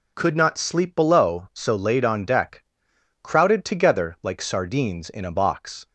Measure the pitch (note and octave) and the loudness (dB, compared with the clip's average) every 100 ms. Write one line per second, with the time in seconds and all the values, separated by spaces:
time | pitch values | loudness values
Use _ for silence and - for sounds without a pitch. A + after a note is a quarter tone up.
0 | _ - E3+ D#3 D#3+ - - E3+ F3+ - | _ -4 -2 2 0 0 -4 -2 -2 0
1 | D#3 E3+ F#2 F2 F#2 - - G#2 G2+ B2+ | 4 4 4 -2 -10 -8 -2 -2 0 0
2 | A#2+ G#2+ F#2+ B2 F2 - _ _ _ _ | 0 -2 -2 -2 -2 -12 _ _ _ _
3 | _ _ - D#3 F#3 G#3+ - F3+ F3 G2+ | _ _ 0 2 4 2 -2 2 2 2
4 | E2 - G2 F#2 - G2+ F2+ C3 A#2+ E2+ | -4 -6 -8 -6 -6 -4 -2 -2 -2 -6
5 | D#2+ - F2+ E2+ F#2+ - - - - | -10 -10 -6 0 0 -2 -12 -18 -20